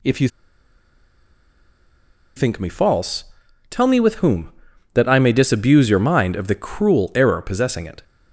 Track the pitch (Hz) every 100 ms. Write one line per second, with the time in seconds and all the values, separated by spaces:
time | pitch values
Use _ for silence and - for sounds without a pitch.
0 | 139 - 131 _ _ _ _ _ _ _
1 | _ _ _ _ _ _ _ _ _ _
2 | _ _ _ - 127 104 92 - 202 101
3 | - - - - _ _ _ - 262 254
4 | 226 220 165 90 80 - - _ _ 120
5 | 120 131 127 120 135 110 117 147 120 98
6 | 120 170 92 90 98 101 - - 208 147
7 | 90 120 127 82 - 95 127 - 80 -
8 | _ _ _